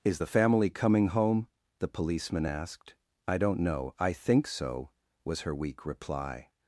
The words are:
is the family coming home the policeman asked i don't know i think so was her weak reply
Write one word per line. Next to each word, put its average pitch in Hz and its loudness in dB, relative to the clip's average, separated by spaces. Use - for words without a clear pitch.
is 90 0
the 80 -4
family 110 4
coming 107 4
home 110 0
the 90 -2
policeman 82 -2
asked 76 -6
i 92 -2
don't 98 0
know 71 -2
i 92 0
think 127 2
so 65 -6
was 80 -6
her 80 -6
weak 71 -6
reply 69 -8